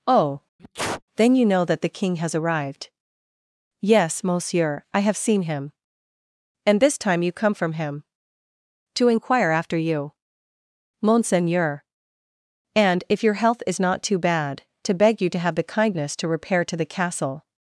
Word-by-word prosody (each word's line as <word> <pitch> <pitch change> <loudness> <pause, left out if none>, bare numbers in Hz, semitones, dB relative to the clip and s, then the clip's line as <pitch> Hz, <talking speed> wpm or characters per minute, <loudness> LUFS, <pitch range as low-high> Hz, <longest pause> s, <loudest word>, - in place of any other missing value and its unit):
"Oh, 145 - +3 0.7
then 235 +4 +5
you 250 -2 +5
know 185 -3 +3
that 170 -2 -1
the 175 - -1
king 180 +2 -3
has 170 0 -4
arrived?" 160 - -3 0.9
"Yes, 200 -7 +3
monsieur, 175 -4 -1
I 200 - +2
have 210 -1 +1
seen 210 -5 +1
him; 145 -3 -6 0.9
and 205 +2 +4
this 275 0 +5
time 175 -5 0
you 175 0 0
come 210 +3 0
from 170 -4 -3
him" 150 -2 -7 0.9
"To 245 -4 +4
inquire 230 -4 +2
after 165 +1 -1
you, 155 -3 -2 0.9
monseigneur; 180 -9 +2 0.9
and, 185 -4 +4
if 210 0 0
your 210 -2 +2
health 230 +1 +2
is 185 0 -3
not 185 0 0
too 200 -3 0
bad, 160 -6 -1 0.2
to 210 - 0
beg 210 +2 +4
you 180 - +2
to 185 - -4
have 170 -2 -1
the 165 - 0
kindness 180 -10 -1
to 170 - -3
repair 170 +2 -1
to 175 - -6
the 165 - -2
castle." 165 -5 -4
175 Hz, 160 wpm, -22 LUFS, 160-210 Hz, 0.9 s, then